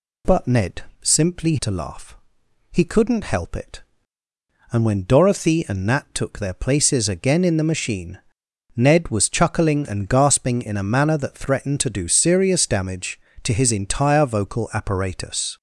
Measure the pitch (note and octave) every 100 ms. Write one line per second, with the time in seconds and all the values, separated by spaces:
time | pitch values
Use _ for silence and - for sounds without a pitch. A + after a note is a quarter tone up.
0 | _ _ - F#3 - B2 F2+ - - _
1 | - - E3 F3 D#3+ D3+ - F#2 C2+ -
2 | - - _ _ _ _ _ - - -
3 | A3+ A#3 - G2 E2+ - - - - _
4 | _ _ _ _ _ _ _ A#2 A2+ G2+
5 | F#2 C3 F#3+ F#3+ E3 D#3+ - G2 G2 C3+
6 | - - A2+ - G2 F2+ - D3 - C#3
7 | G#2 F2+ C3 D#3+ F3+ D#3+ D#3 D#3 - G2+
8 | E2+ F2+ _ _ _ _ _ - B2 E3+
9 | E3 A2 - - E3+ - D#3+ D3 C#3 G2+
10 | F#2+ B2+ C#3+ - C3 B2 G#2+ G#2 G2 B2
11 | D3 D#3 C3+ - - C3+ C#3 C#3+ C3+ G#2
12 | F2 - E3 F#3 F#3+ F3+ - G#2 F#2+ F#2
13 | - - _ - - G#2 B2+ G#2+ G2 -
14 | C#3+ D3 C#3+ A2 G2+ A#2 G#2+ G#2+ - F#2+
15 | F#2+ F2 D#2 - - -